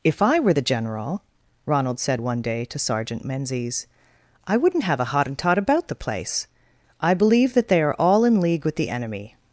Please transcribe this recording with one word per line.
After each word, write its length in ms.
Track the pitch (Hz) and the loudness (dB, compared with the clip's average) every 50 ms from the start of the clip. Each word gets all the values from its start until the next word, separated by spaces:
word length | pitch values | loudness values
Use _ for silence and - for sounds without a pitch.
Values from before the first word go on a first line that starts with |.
| _ | _
"If 180 | 160 147 - | 0 0 2
I 180 | 196 226 302 339 | 0 2 2 2
were 140 | 285 202 | 2 2
the 100 | 160 143 | 2 2
General," 600 | 123 - 127 117 113 110 110 107 107 127 180 208 _ _ _ _ _ _ _ _ _ | 0 0 -2 -2 -2 -6 -6 -6 -6 -6 -8 -8 _ _ _ _ _ _ _ _ _
Ronald 340 | - 143 139 131 127 123 - | -2 0 0 0 -2 -4 -4
said 220 | - - 131 120 | -2 -2 -2 -2
one 220 | 117 123 120 120 | -2 -2 -2 -2
day 220 | 113 117 113 117 123 | -2 -4 -4 -4 -6
to 120 | - - 151 | -8 -8 -8
Sergeant 460 | - - 117 110 113 - 117 - - | -4 -2 -2 -2 -4 -6 -8 -8 -6
Menzies, 600 | 139 131 135 139 123 131 123 120 120 120 - - _ _ _ _ _ _ _ _ _ _ _ _ | -6 -6 -6 -6 -4 -4 -4 -4 -6 -6 -8 -10 _ _ _ _ _ _ _ _ _ _ _ _
"I 100 | - 202 | -2 0
wouldn't 280 | 240 302 359 - 339 214 | 2 2 2 2 0 0
have 160 | 180 147 123 | 0 0 0
a 60 | 127 | 0
Hottentot 520 | 120 143 143 139 127 139 - - 175 180 202 | 0 0 0 0 0 -4 -2 0 2 2 2
about 300 | 196 254 285 330 349 - | 2 2 0 0 0 -4
the 60 | 127 | -10
place. 520 | _ - - 110 92 - - - - - _ _ _ _ _ _ _ _ _ _ _ | _ -4 -4 -4 -4 -6 -6 -8 -8 -8 _ _ _ _ _ _ _ _ _ _ _
I 140 | - 165 185 | 0 0 2
believe 400 | 175 208 214 226 240 254 254 - | 4 4 4 6 4 4 4 2
that 140 | 247 226 - | 0 2 4
they 140 | 190 170 | 2 2
are 120 | 156 147 - - | 4 2 2 2
all 260 | 160 180 196 214 233 | 4 4 4 4 6
in 160 | 240 226 196 | 4 4 4
league 240 | 175 170 170 160 139 | 4 2 0 0 -2
with 120 | 156 - | -4 -2
the 140 | - 117 - | -2 -4 -2
enemy. 480 | 104 123 120 110 107 98 104 104 _ _ _ _ | -2 -6 -4 -6 -6 -8 -10 -12 _ _ _ _